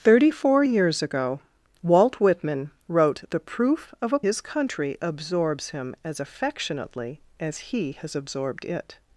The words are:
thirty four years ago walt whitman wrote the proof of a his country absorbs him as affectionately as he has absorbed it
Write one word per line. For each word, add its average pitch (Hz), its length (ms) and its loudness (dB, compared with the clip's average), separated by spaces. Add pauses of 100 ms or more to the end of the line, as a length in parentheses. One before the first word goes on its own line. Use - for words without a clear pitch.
thirty 247 280 8
four 277 320 2
years 202 420 2
ago 135 380 -4 (420)
walt 180 380 4
whitman 151 500 0 (160)
wrote 160 440 2
the 165 100 -2
proof - 600 -2
of 233 120 -2
a 285 140 0
his 208 140 -2
country 240 600 -4
absorbs 156 680 -4
him 127 240 -10 (100)
as 160 140 -8
affectionately 139 1040 -8 (160)
as 156 320 -8
he 175 220 -4 (100)
has 156 140 -10
absorbed 135 500 -6
it - 320 -10 (180)